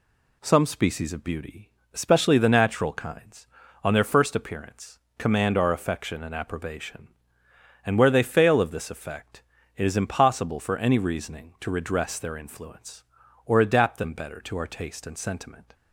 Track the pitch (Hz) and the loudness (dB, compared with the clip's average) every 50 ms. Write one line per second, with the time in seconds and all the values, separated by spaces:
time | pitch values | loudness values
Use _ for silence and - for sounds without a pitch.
0 | _ _ _ _ _ _ _ _ - - 175 151 151 - - _ 104 90 - - | _ _ _ _ _ _ _ _ 0 4 4 4 4 2 0 _ 0 0 0 -2
1 | 85 78 87 76 _ 87 85 78 71 - - 98 104 _ _ _ _ _ _ - | -6 -6 -8 -8 _ -6 -6 -6 -8 -12 -18 -20 -20 _ _ _ _ _ _ -12
2 | - - 170 165 - - 151 123 113 113 117 117 113 110 - - - 78 - - | 2 2 2 2 4 4 4 4 4 4 4 4 4 2 0 -4 -6 -6 -6 -8
3 | - - - - - - - - - _ _ - - - _ _ - 98 104 107 | -12 -12 -14 -14 -18 -20 -20 -20 -20 _ _ -20 -20 -20 _ _ -2 2 2 2
4 | 104 - - 143 143 - - 110 - - - 76 76 - _ - - - - _ | 2 4 4 2 2 2 -2 -6 -6 -6 -12 -12 -12 -16 _ -20 -20 -20 -20 _
5 | _ _ _ - - 117 107 104 104 104 101 98 90 87 85 - - - 90 - | _ _ _ -4 0 0 2 2 2 2 2 2 2 2 0 -2 -4 -6 -6 -6
6 | - - 85 78 80 80 80 80 78 - - 78 78 82 78 76 - - - - | -8 -10 -10 -10 -10 -10 -8 -10 -8 -8 -10 -10 -10 -10 -12 -12 -14 -16 -16 -20
7 | - - _ _ _ _ _ _ _ _ _ _ _ _ _ _ _ 101 98 104 | -20 -20 _ _ _ _ _ _ _ _ _ _ _ _ _ _ _ -2 4 6
8 | 127 135 131 127 123 - - 170 160 170 160 123 92 80 82 80 - - 82 - | 6 6 6 4 2 4 4 4 6 6 6 4 2 0 -2 -10 -10 -10 -14 -14
9 | - 80 76 73 _ _ - - _ _ _ _ _ _ _ - 98 98 92 104 | -12 -12 -12 -12 _ _ -20 -20 _ _ _ _ _ _ _ -2 -2 0 0 0
10 | 98 98 - - 135 131 131 - 95 80 80 76 - - 95 - 107 123 131 117 | -2 -2 2 2 2 2 2 0 -6 -6 -6 -8 -4 -4 -4 0 2 2 2 2
11 | 95 87 82 78 - - 78 76 78 82 _ _ - - 90 87 82 - 95 90 | 0 -2 -4 -4 -8 -10 -14 -16 -18 -20 _ _ -8 -4 -4 -4 -4 -2 -2 -2
12 | 82 - - - - 85 78 78 76 73 - - 80 80 - - _ - - - | -2 -2 -6 -10 -8 -10 -10 -10 -14 -16 -16 -16 -16 -16 -18 -20 _ -20 -20 -20
13 | _ _ _ _ _ _ _ _ _ - 113 113 110 101 117 120 117 - - - | _ _ _ _ _ _ _ _ _ 2 4 4 6 6 6 4 4 4 0 -6
14 | 101 82 80 - 78 73 69 78 - - 101 87 82 - - - 90 73 - - | -8 -8 -6 -10 -10 -12 -12 -16 -12 -10 -8 -8 -8 -8 -8 -10 -10 -10 -10 -14
15 | - - 78 - - 104 92 85 - - - - - _ _ _ _ _ | -16 -14 -14 -8 -8 -6 -8 -8 -10 -18 -20 -20 -20 _ _ _ _ _